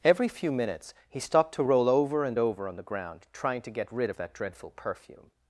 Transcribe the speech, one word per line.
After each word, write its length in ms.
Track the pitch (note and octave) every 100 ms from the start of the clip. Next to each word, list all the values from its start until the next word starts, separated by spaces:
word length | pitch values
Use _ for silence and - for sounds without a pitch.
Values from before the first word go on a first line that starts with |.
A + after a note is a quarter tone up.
Every 240 | D3+ F3+ A#3+
few 240 | - E3
minutes 440 | B2+ A2 E2 - - _
he 120 | C#3
stopped 340 | - D#3+ D#3+
to 80 | -
roll 280 | C3 B2+ B2
over 340 | C3 C#3+ D3
and 160 | C#3 A#2
over 300 | A#2 G2 G2
on 80 | F2+
the 80 |
ground 420 | F2+ G2+ F2+ D#2+ _
trying 300 | - C3+ B2+
to 80 | A#2
get 220 | A2+ G#2
rid 180 | A2+ A#2
of 100 | F#2+
that 160 | F2
dreadful 360 | - G2+ F2 E2 -
perfume. 540 | A2 F#2 - C2+ - _